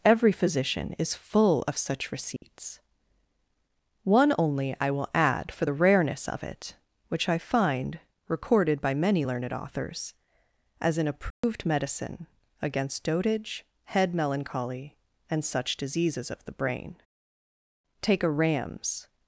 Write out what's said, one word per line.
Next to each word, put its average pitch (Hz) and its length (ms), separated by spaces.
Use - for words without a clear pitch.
Every 226 280
physician - 640
is - 180
full 208 520
of - 100
such - 340
receipts: - 680
one 262 340
only 139 400
I 143 120
will 139 220
add 151 380
for - 140
the 147 100
rareness 170 560
of - 140
it, - 320
which 165 220
I 170 80
find 147 600
recorded 160 540
by 139 100
many 165 320
learned 123 300
authors, - 600
as 160 180
an 160 80
approved - 580
medicine 147 640
against 139 440
dotage, 214 600
head 185 320
melancholy, 139 800
and 156 140
such - 320
diseases 143 520
of - 160
the - 140
brain. 135 380
Take 190 220
a 170 60
ram's 151 760